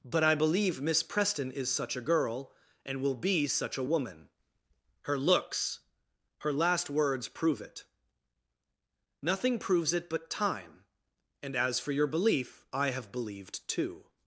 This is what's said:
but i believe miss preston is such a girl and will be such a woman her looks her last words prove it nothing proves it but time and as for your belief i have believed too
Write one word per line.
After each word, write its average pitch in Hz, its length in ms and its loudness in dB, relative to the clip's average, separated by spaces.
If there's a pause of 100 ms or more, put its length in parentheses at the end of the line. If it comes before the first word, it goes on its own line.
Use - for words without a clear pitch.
but 156 200 2
i 156 100 6
believe 156 480 2
miss 151 220 2
preston 147 480 0
is 131 180 -4
such - 260 -4
a 123 120 -6
girl 135 480 0 (320)
and 135 160 -4
will 135 120 2
be 147 320 2
such 131 300 -4
a 131 80 -2
woman 123 480 -2 (720)
her 143 160 -2
looks - 640 2 (600)
her 151 120 -2
last 165 360 2
words 139 400 0
prove 160 320 0
it - 240 -12 (1400)
nothing 202 340 2
proves 170 360 2
it 170 140 -2
but 160 220 -4
time 120 560 -4 (560)
and 135 140 -6
as 123 240 0
for - 120 -6
your 143 160 2
belief 160 640 0
i 139 200 0
have 117 200 -8
believed 104 560 -8
too 104 380 -4 (200)